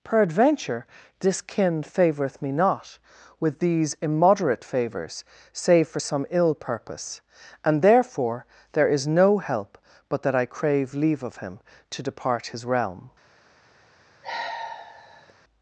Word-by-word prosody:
Peradventure, 220 - +2 0.3
this 190 -1 0
Kin 175 -6 0
favoureth 145 -6 0
me 140 -2 -4
not 180 +7 0 0.4
with 155 -3 -1
these 165 -4 +1
immoderate 175 +4 +3
favours 120 -4 -5 0.3
save 170 -3 +4
for 150 - -6
some 145 -2 -3
ill 175 -3 +3
purpose - - -8 0.5
and, 155 -1 +3
therefore, 210 - +4 0.3
there 150 - +4
is 145 -1 +1
no 190 +6 +5
help 110 - -6 0.3
but - - -3
that 135 -2 0
I 125 -1 +2
crave 140 0 -1
leave 150 -1 0
of 120 - -9
him 95 -3 -12 0.3
to - - -8
depart 120 -2 -3
his 120 -1 -10
realm." 120 -2 -3
150 Hz, 125 wpm, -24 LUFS, 130-175 Hz, 0.5 s, no